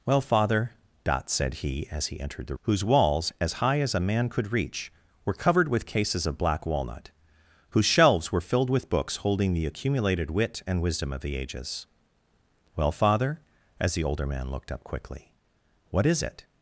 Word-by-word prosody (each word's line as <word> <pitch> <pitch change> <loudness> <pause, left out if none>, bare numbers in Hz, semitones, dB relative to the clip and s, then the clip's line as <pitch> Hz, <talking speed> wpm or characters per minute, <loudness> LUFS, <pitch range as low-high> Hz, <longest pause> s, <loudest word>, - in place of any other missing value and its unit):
"Well, 135 +2 +4
Father," 110 -1 +2 0.3
dot - - -1
said 65 - 0
he 75 +2 -5
as 75 -1 -2
he - - -10
entered 70 +1 -9
the - - -6
whose 100 -2 +1
walls, 85 - +4
as 85 -1 0
high 135 +4 +2
as 135 -4 +1
a 95 - +1
man 110 +7 +1
could 120 -2 -3
reach, 115 -6 -2 0.3
were - - 0
covered 175 -1 +4
with 120 -5 0
cases 105 -5 0
of 75 - -3
black 85 -3 0
walnut 70 -7 -5 0.6
whose - - +4
shelves 85 +2 +7
were 90 - +1
filled 125 +9 +1
with 130 -2 +1
books - - 0
holding 100 -2 +1
the 80 -2 0
accumulated 95 - -1
wit 110 +6 -1
and 90 -2 -1
wisdom 85 -5 -1
of 70 - -7
the 70 -1 -4
ages, 65 0 -7 0.9
"Well, 75 -1 +1
Father?" 125 - +2 0.4
as 85 -1 +1
the 80 - -1
older 70 -1 -2
man 65 -2 -5
looked 65 -1 -9
up - - -9
quickly, - - -11 0.6
"What - - +2
is 165 -1 +3
it?" - - -8
95 Hz, 190 wpm, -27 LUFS, 75-120 Hz, 0.9 s, shelves